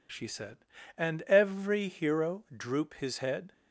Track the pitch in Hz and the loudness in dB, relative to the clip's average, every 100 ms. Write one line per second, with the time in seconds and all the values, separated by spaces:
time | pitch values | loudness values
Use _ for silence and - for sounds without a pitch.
0 | - - 113 - 101 113 _ - - - | -16 -10 -10 -8 -12 -14 _ -20 -20 -4
1 | 165 160 - 196 202 196 196 208 196 - | -4 -4 6 8 8 0 -2 0 -2 -2
2 | 156 156 160 196 - 110 113 139 151 - | 0 2 0 -4 -12 -12 -2 -2 -2 -4
3 | 135 - 131 160 185 _ _ | -6 -4 -4 -4 -8 _ _